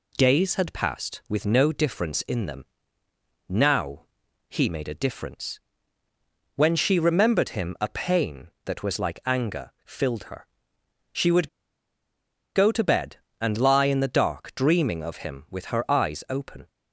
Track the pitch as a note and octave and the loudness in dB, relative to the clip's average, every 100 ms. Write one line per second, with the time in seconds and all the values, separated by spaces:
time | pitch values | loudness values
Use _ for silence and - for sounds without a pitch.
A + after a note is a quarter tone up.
0 | _ - C3 C#3+ F#3+ - - - D#2+ - | _ 2 4 4 2 -2 -4 -2 -4 -4
1 | - - _ G#2 G2+ A#2+ D3+ D#3 D3+ - | -12 -14 _ -2 2 4 4 2 -4 -2
2 | E2 D#2 - A#2+ F2+ C2+ - _ _ _ | -4 -4 -4 -4 -4 -8 -14 _ _ _
3 | _ _ _ _ - F#2+ D3 C3+ C#2+ C#2+ | _ _ _ _ -4 2 4 2 -2 -10
4 | _ _ _ _ _ - A#2+ D#2+ D2+ D2+ | _ _ _ _ _ -2 0 0 -6 -4
5 | C3 - C#2 D2+ - - _ _ _ _ | -4 -4 -10 -10 -14 -14 _ _ _ _
6 | _ _ _ _ _ - D#3 E3 - F#3 | _ _ _ _ _ 0 2 2 2 2
7 | E3 E3+ A3+ G3+ C3+ G#2+ F2 - G#2 - | 4 4 4 2 0 -2 -4 -4 -6 -4
8 | - F3+ G2 C#2 C#2+ _ - F2+ G2+ - | 0 0 0 -6 -18 _ -8 -4 -4 -2
9 | F2+ - - B2+ A#2 D#2 - _ _ - | -4 -4 -2 -2 -2 -6 -12 _ _ -2
10 | C3+ A#2 - - - _ _ _ _ _ | -2 -2 -10 -16 -18 _ _ _ _ _
11 | _ - F3 E3+ D3 _ _ _ _ _ | _ -2 2 2 0 _ _ _ _ _
12 | _ _ _ _ _ - G#3 A3+ F#3 A2 | _ _ _ _ _ 2 4 4 2 0
13 | C#2+ - _ _ A2+ G#2+ C3+ C3+ C#3 C#3 | 0 -14 _ _ -2 2 4 4 4 2
14 | C3+ C#3 F#2+ C#2+ - - C3+ F3 C#3 E2 | 2 2 0 -2 -14 0 2 4 2 -2
15 | D#2 - D#2+ C#2 D2 F#2 - A2+ - C#3+ | -6 -6 -10 -10 -8 -10 -4 -4 0 0
16 | F2 D2+ - C3+ - C3+ - _ _ | 0 -4 -6 -6 -6 -16 -20 _ _